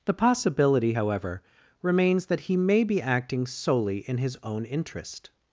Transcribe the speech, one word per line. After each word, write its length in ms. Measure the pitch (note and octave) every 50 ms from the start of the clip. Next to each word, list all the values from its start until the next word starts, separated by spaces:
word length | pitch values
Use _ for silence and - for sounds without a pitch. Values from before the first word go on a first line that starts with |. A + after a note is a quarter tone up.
| _
The 80 | - F3+
possibility, 800 | - A3 B3 B3 - - F3+ C#3+ D3 C#3+ C#3 C#3 B2+ A2+ A#2
however, 500 | A2+ A#2 G#2+ G#2 G#2 G2 - F2+ F2 F#2 _ _ _ _ _ _ _ _
remains 440 | - F3+ F3+ F#3 F#3 F#3 F#3 F#3 F3
that 200 | - F3+ - -
he 100 | - F#3
may 280 | F3+ F3+ F#3+ G3+ A3 A#3
be 180 | G#3 G#3 F#3
acting 440 | A2+ C3 B2 B2+ B2+ - C3+ B2+ B2+
solely 600 | B2 - - - E3+ C3+ B2 G#2+ G2+ G2 G2+ - -
in 100 | B2+ B2
his 200 | C3 C3 B2+ - -
own 200 | A2 G#2+ A2 A2+
interest. 640 | A#2 C3+ D#3 D#3+ - - E2+ E2+ - - - - - _ _ _ _